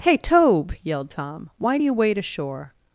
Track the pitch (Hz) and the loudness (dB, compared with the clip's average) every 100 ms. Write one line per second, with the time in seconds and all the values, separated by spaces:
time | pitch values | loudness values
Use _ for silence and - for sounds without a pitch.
0 | 349 311 - 339 320 175 156 - 160 147 | 2 2 4 4 6 4 0 -8 -6 -8
1 | 139 - 143 156 160 _ 220 285 285 233 | -8 -10 -10 -12 -18 _ -2 0 0 2
2 | 214 202 - - 139 135 143 _ _ | 0 0 -6 -8 -8 -8 -14 _ _